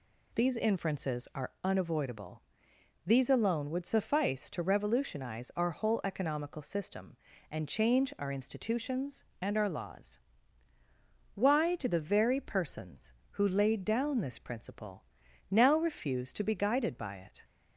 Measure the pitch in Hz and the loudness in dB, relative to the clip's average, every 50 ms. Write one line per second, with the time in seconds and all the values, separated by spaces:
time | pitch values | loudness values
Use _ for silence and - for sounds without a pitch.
0 | _ _ _ _ _ _ _ - 254 262 247 247 - 220 202 175 - 165 147 - | _ _ _ _ _ _ _ 0 2 2 0 2 2 2 2 2 0 -2 -2 0
1 | - 143 120 123 - - _ 139 131 - _ _ - 190 190 190 180 165 165 156 | -2 -2 -2 -4 -6 -8 _ -6 -6 -6 _ _ 0 2 2 2 2 2 0 0
2 | 143 123 113 107 98 90 107 - _ _ _ _ _ _ _ _ _ _ _ _ | 0 -2 -4 -8 -10 -12 -12 -16 _ _ _ _ _ _ _ _ _ _ _ _
3 | _ 170 226 254 262 254 269 247 220 196 170 151 143 143 156 180 170 - - 220 | _ 4 4 6 6 4 4 4 4 4 2 2 0 -2 -2 -4 -2 2 0 0
4 | - - 285 311 285 156 131 131 - - - - 165 180 196 208 202 208 220 262 | 2 2 0 2 2 0 0 -2 -6 -6 -4 -2 0 2 2 2 2 2 0 0
5 | 277 - - 143 135 123 110 113 123 - - - 175 175 165 - - 214 226 220 | 0 -2 -6 -6 -6 -6 -6 -6 -8 -6 -2 0 0 0 0 0 0 0 0 0
6 | - 196 - - 180 160 151 147 147 143 - 151 143 - - 202 190 - - 101 | -2 -4 -4 -2 -2 -2 -2 -2 -4 -6 -8 -10 -8 -4 -4 -4 -4 -4 -8 -10
7 | 95 - 117 _ _ - - - - - 147 160 156 - - - 220 226 247 262 | -12 -14 -18 _ _ -20 -20 -20 -16 -8 -4 -4 -2 -2 0 2 4 4 4 4
8 | 269 - - - 143 139 139 135 131 - - 135 - - 233 233 - - 254 254 | 2 0 -4 -6 -4 -4 -4 -4 -4 -6 -6 -6 -2 -2 -2 -2 -2 -2 -2 -2
9 | 277 285 - - - _ _ _ 185 202 208 214 208 202 165 123 107 95 - - | -2 -4 -6 -8 -10 _ _ _ -4 0 0 2 0 0 0 -2 -6 -6 -10 -14
10 | - - - - _ _ _ - _ _ _ _ _ _ _ _ _ _ _ _ | -14 -16 -16 -16 _ _ _ -20 _ _ _ _ _ _ _ _ _ _ _ _
11 | _ _ _ _ - - - 196 220 277 294 302 320 349 359 330 - 202 170 165 | _ _ _ _ -20 -18 -2 4 4 6 6 6 4 2 0 0 0 0 0 0
12 | 151 156 202 208 220 240 262 277 - - - 196 170 - - - 98 92 73 - | 2 2 2 4 4 4 2 0 -2 -2 -2 0 0 0 -4 -8 -8 -10 -12 -12
13 | - - - _ _ _ - - 202 196 180 196 208 214 226 208 180 208 214 240 | -14 -14 -14 _ _ _ -2 0 0 2 4 4 4 2 2 0 0 0 0 0
14 | 277 302 294 240 170 127 - - _ - 123 110 - - - - 110 101 95 101 | 0 0 0 0 0 -2 -4 -6 _ -8 -8 -8 -8 -12 -12 -10 -10 -10 -10 -12
15 | _ _ _ _ _ - - _ _ _ 190 214 240 269 302 320 330 330 - - | _ _ _ _ _ -20 -20 _ _ _ 4 4 6 6 6 4 2 -2 -4 -4
16 | - 143 127 127 123 - - - - 101 110 - - 104 113 127 156 160 120 - | -2 -2 -2 -2 -2 -4 -4 -2 -2 -2 0 0 0 0 0 0 -2 -2 -4 -4
17 | 113 101 101 92 92 95 _ - - _ _ _ _ _ _ | -8 -8 -8 -10 -14 -16 _ -20 -20 _ _ _ _ _ _